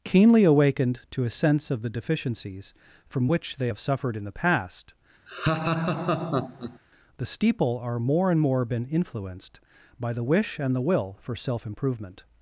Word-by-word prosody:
Keenly 220 +3 +8
awakened 140 -6 +4
to 130 - -2
a 120 - -1
sense 150 +5 +1
of 130 -6 -2
the 120 - -4
deficiencies 115 -6 -5 0.3
from 125 -2 -1
which 165 -3 -1
they 125 -3 -1
have 115 -3 -4
suffered 135 -5 -2
in 105 - -8
the 100 - -9
past, 170 - -1 2.2
the 125 - -6
steeple 125 - +1
are 120 -1 -4
more 160 +10 +2
and 160 -2 +3
more 130 -4 +2
been 120 0 -4
influenced 115 - -5 0.4
by 120 -1 -4
the 120 0 -5
wish 170 - +1
and 130 -3 -1
the 130 - -1
will 125 - 0
for 120 - -8
self 120 +1 -5
improvement. 105 -3 -6
130 Hz, 160 wpm, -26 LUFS, 115-155 Hz, 2.2 s, Keenly